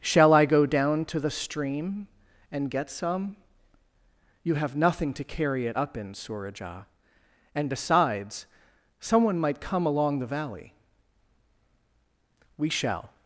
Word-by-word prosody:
"Shall 155 -2 +8
I 150 -1 +9
go 150 0 +6
down 150 +2 +1
to 160 0 -4
the 155 0 -1
stream, 150 +9 -5 0.4
and 140 -2 -4
get 135 +2 -4
some?" 185 +3 -4 1.1
"You 165 -2 0
have 150 -1 -2
nothing 160 -3 +2
to 145 - -8
carry 135 -6 -2
it 115 +1 -6
up 140 0 -3
in, 100 -3 -9
Surajah; 100 -2 -10 0.7
and 145 0 -1
besides, 120 - +1 0.5
someone 225 -5 +3
might 150 -3 -1
come 180 -4 -2
along 145 -1 +1
the 125 - -5
valley." 145 +2 -7 1.8
"We 150 +1 0
shall 155 - -2
150 Hz, 130 wpm, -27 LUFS, 135-160 Hz, 1.8 s, I